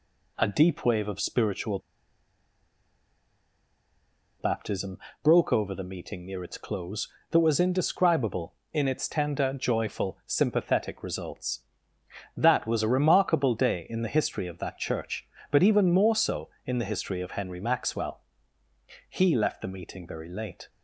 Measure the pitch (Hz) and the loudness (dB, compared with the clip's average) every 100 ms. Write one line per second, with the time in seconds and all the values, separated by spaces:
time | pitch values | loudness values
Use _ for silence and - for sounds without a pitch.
0 | _ _ _ - 110 101 170 - 123 113 | _ _ _ -4 -2 4 4 4 0 2
1 | 104 98 - - 107 98 113 98 _ _ | -2 -4 -2 0 0 -2 -4 -4 _ _
2 | _ _ _ _ _ _ _ _ _ _ | _ _ _ _ _ _ _ _ _ _
3 | _ _ _ _ _ _ _ _ _ _ | _ _ _ _ _ _ _ _ _ _
4 | _ _ _ _ 104 92 - 98 98 95 | _ _ _ _ -2 -2 -2 -4 -4 -10
5 | - - 151 175 - 117 98 92 92 92 | -16 0 6 6 6 0 0 -4 -6 -8
6 | - 90 90 95 90 - - 98 87 107 | -8 -10 -6 -8 -8 -10 -6 -6 -4 -8
7 | - _ _ 170 160 143 180 180 - - | -10 _ _ 4 4 4 2 0 -4 0
8 | 180 165 110 95 82 _ _ 156 139 131 | 2 2 0 -2 -6 _ _ -2 -2 -2
9 | - 156 147 143 135 135 - 113 110 - | -4 -2 -2 0 -2 -2 0 2 0 -2
10 | 98 - - - 131 120 - 120 - - | -4 -4 -8 0 0 0 0 -2 0 -8
11 | 95 92 85 71 - - _ _ _ _ | -8 -6 -8 -8 -10 -10 _ _ _ _
12 | _ - - - 151 139 - 113 110 131 | _ -20 -14 2 4 4 2 0 2 4
13 | 151 185 - 143 135 117 127 90 - 113 | 6 4 4 2 2 2 0 0 -4 -4
14 | 113 156 - - 90 82 92 - - 110 | 0 0 -2 -4 -6 -4 -8 -6 -4 -4
15 | - - _ - - 143 190 208 185 175 | -4 -10 _ -20 0 4 4 4 4 4
16 | 214 220 - 78 78 _ - 123 101 101 | 2 2 -2 -4 -6 _ -4 -2 -2 -4
17 | - 92 90 - 92 90 107 127 - - | -4 -4 -4 -6 -6 -4 -4 -2 -4 -4
18 | 78 - _ _ _ _ _ _ _ - | -6 -6 _ _ _ _ _ _ _ -20
19 | _ - 185 131 104 - 98 95 87 92 | _ 0 2 4 0 -2 -8 -8 -10 -10
20 | 85 80 82 92 107 - - _ | -10 -10 -8 -6 -8 -10 -20 _